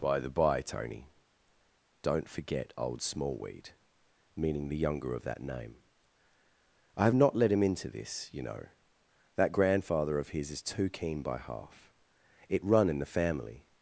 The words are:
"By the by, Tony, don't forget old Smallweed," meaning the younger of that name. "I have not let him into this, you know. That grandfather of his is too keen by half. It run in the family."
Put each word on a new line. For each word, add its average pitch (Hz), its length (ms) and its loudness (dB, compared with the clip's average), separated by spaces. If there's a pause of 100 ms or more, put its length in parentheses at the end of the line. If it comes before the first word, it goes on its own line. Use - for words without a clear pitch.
"By 69 180 2
the 65 120 -6
by, 71 320 2
Tony, 55 460 -8 (920)
don't 76 260 0
forget - 480 -6
old 60 280 -4
Smallweed," 50 680 -6 (640)
meaning 73 320 0
the 73 80 -4
younger 73 380 0
of 60 100 -6
that 57 180 -6
name. 60 420 -8 (1120)
"I 98 80 4
have 117 100 6
not 135 220 6
let 110 160 4
him 101 100 4
into 92 280 2
this, - 440 -10
you 69 80 -8
know. 53 260 -8 (680)
That 92 180 4
grandfather 85 680 4
of 69 100 -6
his 73 220 -4
is 71 100 -10
too - 260 -2
keen 80 360 -4
by 64 140 -4
half. - 540 -12 (560)
It 92 160 0
run 104 240 6
in 73 120 0
the 69 60 -2
family." 69 600 -2 (160)